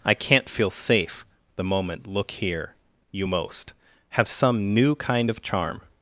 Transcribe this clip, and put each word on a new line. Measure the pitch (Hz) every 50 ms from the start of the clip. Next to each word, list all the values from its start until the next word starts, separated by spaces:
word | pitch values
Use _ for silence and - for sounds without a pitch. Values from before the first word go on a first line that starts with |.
| _
I | 107 107
can't | - - - 139 131 - -
feel | - - 110 95
safe | - - - - 120 107 82 - - - - _ _ _ _ _ _
the | - 92
moment. | 95 98 95 92 90 85 - -
Look | 98 98 101 101 -
here; | - - 107 92 85 82 78 - - _ _ _ _ _ _ _
you | - 95 95
most | 92 92 87 78 - - - - - - _ _ _ _ _ _ _
have | - - 110
some | - - - 139 127 120 110 101 101 104
new | 113 127 147 151
kind | 143 - - 123 120 117 113
of | 110 -
charm." | - - - 95 85 76 - 101 - - _ _